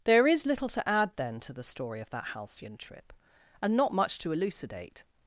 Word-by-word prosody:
There 230 Hz, +2 st, +7 dB
is 310 Hz, -1 st, +5 dB
little 270 Hz, -2 st, -1 dB
to 225 Hz, -, -1 dB
add, 210 Hz, 0 st, +3 dB
then, 115 Hz, -2 st, -6 dB
to 140 Hz, -, -6 dB
the 125 Hz, -1 st, -6 dB
story 115 Hz, -3 st, -1 dB
of 110 Hz, -, -13 dB
that 120 Hz, -3 st, -8 dB
halcyon 105 Hz, 0 st, -5 dB
trip, -, -, -15 dB, 0.5 s
and 205 Hz, +3 st, +1 dB
not 275 Hz, +2 st, +3 dB
much 195 Hz, +1 st, +1 dB
to 170 Hz, -, -4 dB
elucidate. 160 Hz, -, -3 dB
190 Hz, 205 wpm, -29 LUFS, -, 0.5 s, There